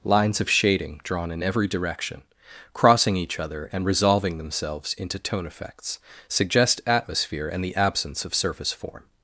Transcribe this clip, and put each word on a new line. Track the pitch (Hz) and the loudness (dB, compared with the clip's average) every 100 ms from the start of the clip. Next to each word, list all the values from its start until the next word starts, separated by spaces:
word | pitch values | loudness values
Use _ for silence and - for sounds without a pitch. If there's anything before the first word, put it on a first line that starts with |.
Lines | 98 104 107 104 | 4 2 2 0
of | - | 0
shading | - 104 95 78 76 | 2 4 2 -2 -10
drawn | - 90 85 | -6 -4 -4
in | 82 | -2
every | 90 110 101 | -2 0 0
direction, | 92 87 80 - 73 - _ - - - | -2 -4 -4 -8 -10 -16 _ -20 -20 -16
crossing | - 117 117 107 95 | 4 6 8 4 0
each | 82 - | -2 -6
other | 80 78 78 | -6 -6 -6
and | 95 | -2
resolving | 92 92 101 101 95 80 | 0 4 6 4 2 -4
themselves | 78 - 76 76 - | -6 -6 -6 -6 -8
into | - 90 98 | -8 -6 -6
tone | - 101 82 | -4 -6 -6
effects, | - - - - - - - - | -10 -14 -12 -12 -12 -14 -20 -6
suggest | - 95 123 120 - - | -2 2 4 4 2 2
atmosphere | 120 - 80 - 76 78 | 0 0 -4 -4 -4 -4
and | 92 | -4
the | 92 95 | -2 2
absence | 98 - 78 - | 2 2 -6 -8
of | 87 | -4
surface | - 92 - 87 | -2 -2 -4 -8
form. | - - - - _ | -6 -12 -14 -20 _